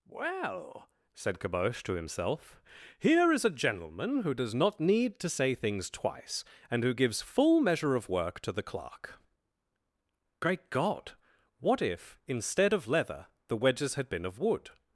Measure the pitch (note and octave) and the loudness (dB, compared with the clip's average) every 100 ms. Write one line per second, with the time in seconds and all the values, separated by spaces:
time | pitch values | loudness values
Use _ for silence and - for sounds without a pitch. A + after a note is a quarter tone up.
0 | _ - D4+ F#4+ E4+ F#3 - - - _ | _ -8 -6 -4 -6 -6 -10 -16 -20 _
1 | _ - G#2+ F2+ F#2+ F2+ G2 B2+ - F2+ | _ -6 -4 -2 -2 0 0 -2 -4 -4
2 | E2 - F2+ D3+ - - _ - - - | -4 -4 -2 -2 -6 -20 _ -20 -20 -2
3 | A#3 E4 F4 D4 A3+ C#3 C3+ G2 E2 E2 | 4 6 4 4 0 0 -2 -2 -8 -8
4 | F#3 C#4 E3+ B2 A#2+ A#2 G3 G3+ D#3+ A3 | -4 -2 -2 -2 -2 2 2 2 2 4
5 | B3 - E3+ - C3+ B2 A2 G2+ F2 - | 2 -2 -6 0 0 0 -2 -2 -6 -4
6 | - C3 - - - - - A#2+ A#2+ B2 | -4 -4 -8 -10 -10 -20 -4 0 0 2
7 | B2+ G#2+ - - D4+ E4 A3+ E3 D3 B2+ | 2 0 -2 4 6 6 4 2 2 0
8 | - F2+ E2+ - - G2 - F2+ B1+ - | 0 0 0 -4 -4 -4 -6 -8 -8 -14
9 | - - _ _ _ _ _ _ _ _ | -16 -18 _ _ _ _ _ _ _ _
10 | _ _ _ _ E3 - _ C3 F#3 - | _ _ _ _ -2 -2 _ 0 0 -2
11 | - - _ _ _ _ D#3+ B3+ A2 E2+ | -10 -20 _ _ _ _ 0 2 0 -4
12 | - - - B2+ - - G3+ G#3 A2 D#3 | -10 -20 -6 -4 -2 2 4 2 2 0
13 | - C#2+ - _ _ A2+ C3 B2 C#3 - | 0 -8 -14 _ _ 2 2 2 -2 -4
14 | B2+ E2+ F2+ G2 G#3 - - - _ | -4 -4 -4 -2 -2 -2 -4 -20 _